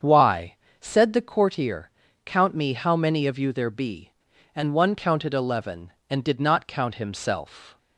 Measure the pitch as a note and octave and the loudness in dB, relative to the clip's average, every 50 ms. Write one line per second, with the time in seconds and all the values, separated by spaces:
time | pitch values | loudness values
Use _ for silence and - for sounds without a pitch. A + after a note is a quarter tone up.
0 | - D3 D3+ D3 C3+ A2+ F#2+ E2+ E2+ F2+ _ _ _ _ _ _ - - - G#3+ | 4 6 8 8 8 6 4 0 -6 -12 _ _ _ _ _ _ -18 0 4 4
1 | A3+ A3+ G#3+ B3 A#3 - - G#3+ G3+ F#3+ - - C#3 A#2 F#2+ D#2+ - _ _ _ | 4 4 2 -2 -4 -2 0 2 2 2 2 -2 -4 -4 -4 -6 -10 _ _ _
2 | _ _ _ _ _ - - F#3+ F#3 F#3+ - D#3 D3 C3+ B2+ - - F3 E3+ E3 | _ _ _ _ _ -4 2 2 2 2 2 -2 -2 -2 -4 -2 0 0 2 2
3 | D#3+ D#3 D#3+ D#3 C#3+ C#3 B2+ C3 C#3 C3+ B2 C3 A#2+ A#2 G#2 A#2+ C3+ A#2 F#2+ D#2+ | 2 0 0 0 -2 -2 -2 -2 -4 -2 -2 -2 -4 -4 -4 -6 -6 -6 -6 -10
4 | F#2+ _ _ _ _ _ _ _ _ _ _ D3+ D3+ D3 D3 D#3 F3 G3 G#3 - | -14 _ _ _ _ _ _ _ _ _ _ -4 -4 0 2 2 2 2 0 -2
5 | - F3+ D#3+ D3+ - D3+ C3+ C3+ B2+ B2 A#2+ A2+ - G2+ F2 E2+ F2 F2 _ _ | 0 0 0 0 -2 -4 -2 -2 -2 -2 -4 -4 -4 -8 -12 -12 -14 -20 _ _
6 | _ _ C#3 C#3 B2 D3+ C3+ B2 C#3+ D3+ D#3+ D#3+ - - - C#3+ B2+ A#2+ G#2+ - | _ _ -6 -4 -2 -2 -2 0 2 0 0 0 -2 -6 -6 -4 -4 -4 -4 -6
7 | A2 G2+ F#2+ - - A#2 G2+ E2 C#2+ - - - - - - _ _ _ _ | -8 -8 -8 -6 -4 -4 -4 -4 -6 -14 -20 -20 -20 -20 -20 _ _ _ _